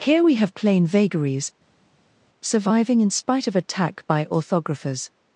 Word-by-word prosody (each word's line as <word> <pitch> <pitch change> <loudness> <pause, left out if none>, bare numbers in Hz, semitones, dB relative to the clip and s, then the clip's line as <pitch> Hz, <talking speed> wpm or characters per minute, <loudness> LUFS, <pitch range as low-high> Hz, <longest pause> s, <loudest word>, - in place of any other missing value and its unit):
Here 315 +5 +4
we 325 -5 +5
have 210 -4 0
plain 195 -5 +2
vagaries, 155 -8 0 0.9
surviving 230 +2 +2
in 210 -2 +4
spite 255 +6 -1
of 235 - -3
attack 180 -1 -2
by 155 -1 +1
orthographers. 155 -5 -3
195 Hz, 135 wpm, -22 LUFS, 155-230 Hz, 0.9 s, we